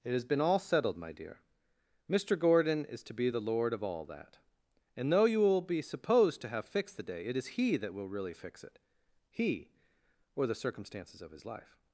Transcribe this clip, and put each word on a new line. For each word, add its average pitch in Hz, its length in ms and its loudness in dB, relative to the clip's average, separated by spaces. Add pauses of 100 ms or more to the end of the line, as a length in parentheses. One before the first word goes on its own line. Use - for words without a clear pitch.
"It 123 100 -2
has 123 120 0
been 143 160 2
all 175 160 4
settled, 123 400 0
my 85 140 -8
dear. 82 300 -12 (640)
Mister 196 280 2
Gordon 160 500 4
is - 180 -12
to - 100 -16
be 123 160 2
the 117 140 0
lord 113 320 0
of 104 100 -4
all 82 220 -6
that. 76 320 -16 (580)
And 131 160 0
though 202 140 6
you 226 140 2
will 190 220 6
be 170 200 -4
supposed 208 600 2
to 127 60 -8
have 113 180 -4
fixed - 300 -6
the - 80 -10
day, 87 220 -8
it 123 100 -4
is - 220 -4
he 240 180 2
that 98 180 -4
will 98 140 -6
really 95 260 -6
fix - 300 -14
it; - 160 -20 (500)
he, 165 420 -2 (640)
or 139 100 2
the 113 100 0
circumstances 104 640 -8
of 80 120 -16
his 78 120 -20
life. - 340 -14 (160)